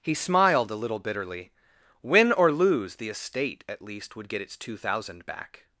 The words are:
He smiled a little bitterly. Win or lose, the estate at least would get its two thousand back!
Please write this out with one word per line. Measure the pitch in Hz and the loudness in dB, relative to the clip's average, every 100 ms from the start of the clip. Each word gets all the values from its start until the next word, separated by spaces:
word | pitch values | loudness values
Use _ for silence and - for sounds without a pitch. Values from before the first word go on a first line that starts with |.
He | - | -4
smiled | 151 - 185 190 147 107 | -4 0 4 6 4 0
a | |
little | 107 113 107 | -4 -4 -4
bitterly. | 107 101 92 90 90 _ _ _ _ _ | -4 -6 -6 -10 -12 _ _ _ _ _
Win | 120 190 233 | 4 6 6
or | 226 170 | 6 4
lose, | 147 190 147 95 | 6 4 4 -2
the | - 110 | -8 -10
estate | 104 - 127 139 76 - | -10 -8 -6 -6 -6 -12
at | 104 | -12
least | 104 104 - | -10 -12 -12
would | 110 104 | -14 -8
get | 104 | -8
its | 101 - | -8 -12
two | - 107 | -12 -6
thousand | 104 107 98 87 | -4 -4 -6 -14
back! | 85 82 82 - _ _ | -12 -12 -14 -20 _ _